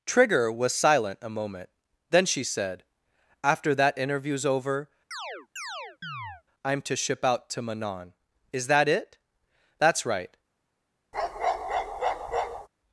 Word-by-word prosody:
Trigger 245 - +5
was 125 +2 0
silent 125 -8 +4
a 115 - -9
moment. 105 -4 -7 0.4
Then 175 +2 +7
she 145 -7 +1
said, 95 -6 -3 0.6
"After 145 +1 +3
that 140 0 +4
interview's 140 +1 -2
over, 135 +1 0 1.7
I'm 140 +1 0
to 135 - -3
ship 130 0 -1
out 125 -2 +1
to 130 - -4
Manon 105 -6 -7 0.4
is 130 0 -3
that 145 0 +6
it?" - - +1 0.6
"That's - - +5
right." - - -4
130 Hz, 105 wpm, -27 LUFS, 110-140 Hz, 1.7 s, Then